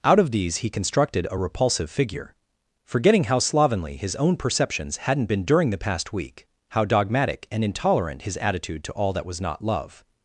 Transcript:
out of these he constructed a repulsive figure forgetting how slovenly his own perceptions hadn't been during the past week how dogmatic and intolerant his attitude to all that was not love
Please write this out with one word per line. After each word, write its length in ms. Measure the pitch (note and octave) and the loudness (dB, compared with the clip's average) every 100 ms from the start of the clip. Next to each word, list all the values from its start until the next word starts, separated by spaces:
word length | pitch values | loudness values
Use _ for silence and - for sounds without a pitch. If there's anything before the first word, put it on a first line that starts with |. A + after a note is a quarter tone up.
out 160 | C3 G3 | 6 6
of 120 | E3 | 6
these 260 | A2 F2+ - | 0 0 -2
he 120 | A2 | -4
constructed 580 | - F#2+ - C3 F#2+ E2+ | -4 0 2 2 0 -4
a 80 | F#2+ | -4
repulsive 540 | F2+ - B2+ - D#2+ | -4 0 0 0 -4
figure 440 | - B2+ D2+ - _ _ _ _ _ _ | -2 -2 -4 -12 _ _ _ _ _ _
forgetting 380 | B2 C3 A3 | 2 4 4
how 160 | A2 B2+ | 4 0
slovenly 560 | - D3+ D3+ G#2 D#2 C#2 | 2 2 2 2 -4 -6
his 200 | G2 - | -6 0
own 200 | D#3 F3+ | 0 2
perceptions 600 | B2 - C#3+ - C#2+ - | -2 0 -2 -2 -6 -6
hadn't 280 | - C#3+ G#2+ | -2 0 0
been 180 | G2+ | 0
during 260 | F2+ D#3+ D3+ | 4 2 2
the 80 | G2 | -2
past 340 | G#2+ F2+ - | -2 -4 -4
week 340 | G2+ C2+ - _ _ _ | -6 -8 -14 _ _ _
how 140 | A2+ | 0
dogmatic 640 | G#2 G#2+ G2+ B2+ B2 C#2+ - | 4 2 4 2 0 -2 -6
and 120 | A2 | -2
intolerant 580 | G#2+ - F#3 D#3+ E2 C#2 | 0 0 2 2 0 -4
his 140 | G2+ F#2 | -8 -2
attitude 460 | G#2+ F#2 - D#2+ | -2 -2 -6 -8
to 80 | - | -8
all 200 | - G2+ | -2 -2
that 140 | F#2 F2+ | -2 -6
was 140 | F2 | -6
not 240 | F#2 D2+ | -4 -4
love 400 | G#2+ G2 C2+ - _ _ | -4 -4 -6 -16 _ _